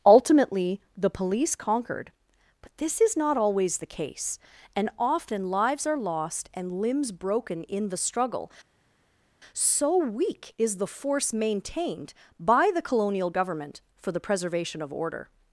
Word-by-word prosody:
Ultimately 200 - +8 0.2
the 195 +1 +2
police 200 - 0
conquered; 230 +2 -3 0.5
but - - -23
this 315 +7 -2
is 450 -2 +6
not 300 -3 +2
always 195 -5 +2
the - - -12
case, - - -5 0.4
and 200 +2 0
often 240 - -1
lives 235 +10 +1
are 305 0 +1
lost 165 - -4
and 180 +1 -6
limbs 255 +3 0
broken 190 -1 -3
in 200 +3 -4
the 185 - -6
struggle, 245 +6 -1 1.0
so 295 +5 +5
weak 350 - -2
is 225 -3 +1
the 200 0 -2
force 280 +1 -1
maintained 220 - -3 0.2
by 405 - +6
the 335 -2 -1
colonial 200 -7 0
government 175 -5 -3 0.2
for 190 - -4
the 175 - -3
preservation 175 -5 -2
of 150 -1 -8
order. 165 0 -6
210 Hz, 145 wpm, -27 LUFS, 185-275 Hz, 1.0 s, Ultimately